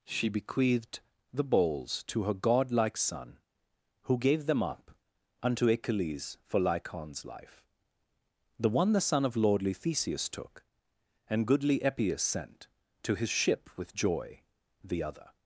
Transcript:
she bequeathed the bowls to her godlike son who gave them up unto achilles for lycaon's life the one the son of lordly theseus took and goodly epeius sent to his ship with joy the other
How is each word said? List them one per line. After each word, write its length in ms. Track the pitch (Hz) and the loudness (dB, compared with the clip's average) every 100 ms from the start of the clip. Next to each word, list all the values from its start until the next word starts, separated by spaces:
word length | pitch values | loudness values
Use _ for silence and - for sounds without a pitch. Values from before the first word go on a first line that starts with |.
she 240 | - - 113 | -8 -4 -2
bequeathed 680 | 104 - - 131 120 113 - _ _ _ | -2 -4 0 2 2 -2 -16 _ _ _
the 100 | 127 | -6
bowls 600 | 139 110 87 71 62 - | 2 4 4 0 -6 -8
to 200 | - 113 | -4 -2
her 100 | 101 | -2
godlike 640 | 95 113 123 131 120 110 - | 0 2 2 2 0 0 -2
son 400 | - - 123 - _ _ _ _ _ _ | -4 -6 -12 -18 _ _ _ _ _ _
who 140 | - 123 | -2 2
gave 280 | 127 156 | 2 2
them 160 | 147 139 | 0 0
up 300 | 90 - - - _ _ _ _ | 0 -4 -16 -20 _ _ _ _
unto 240 | 123 120 120 | -2 2 2
achilles 680 | 117 - 104 85 71 - - | 2 0 -2 -2 -4 -10 -14
for 140 | _ 104 | _ 0
lycaon's 680 | 90 87 - 87 78 71 | 2 0 -4 -10 -10 -12
life 400 | - 58 - - _ _ _ _ _ _ _ _ _ - | -12 -14 -18 -20 _ _ _ _ _ _ _ _ _ -2
the 100 | 113 | 2
one 220 | 117 196 | 2 2
the 100 | 208 | 2
son 240 | - 143 | 2 0
of 100 | 135 | 0
lordly 380 | 113 107 101 95 | 4 4 4 2
theseus 560 | 95 170 156 - 73 - | -2 -2 -2 -2 -4 -6
took 340 | - - - _ _ _ _ _ _ _ | -8 -12 -18 _ _ _ _ _ _ _
and 200 | 110 110 | -2 4
goodly 360 | 139 143 135 | 4 4 2
epeius 380 | 135 135 101 71 | 0 0 -2 0
sent 460 | - 90 62 - - _ _ _ | -2 -4 -6 -16 -20 _ _ _
to 120 | - | -4
his 140 | 98 113 | -2 -2
ship 400 | - - - - | 0 0 0 -4
with 200 | - 90 | -10 -10
joy 460 | - 101 80 55 50 _ _ _ _ | -2 0 0 -6 -16 _ _ _ _
the 180 | 92 87 | -6 -4
other 300 | 76 71 - _ | -4 -8 -20 _